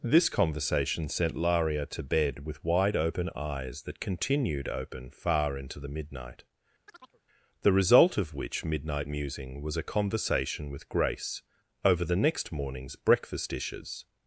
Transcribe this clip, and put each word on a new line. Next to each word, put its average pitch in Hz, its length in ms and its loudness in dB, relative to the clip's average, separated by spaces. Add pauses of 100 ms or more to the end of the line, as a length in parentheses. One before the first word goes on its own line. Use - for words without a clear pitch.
This 151 260 4
conversation 76 800 0
sent - 260 0
laria 80 540 2
to - 120 -8
bed 71 420 0
with 76 220 -8
wide 92 300 4
open 82 400 0
eyes, 67 480 -4
that - 160 -8
continued 90 680 0
open 64 440 -6
far 76 440 0
into 69 240 -8
the 71 100 -6
midnight. 67 540 -6 (1200)
The 101 100 6
result 113 460 6
of 76 160 -2
which 65 300 -6
midnight 73 440 -2
musing 71 560 -6
was 76 160 -4
a 76 60 -2
conversation 78 880 -2
with - 180 -10
Grace 69 540 -2 (420)
over 90 180 4
the 87 120 2
next 131 360 0
morning's 67 440 -6
breakfast - 560 0
dishes. - 560 -8 (200)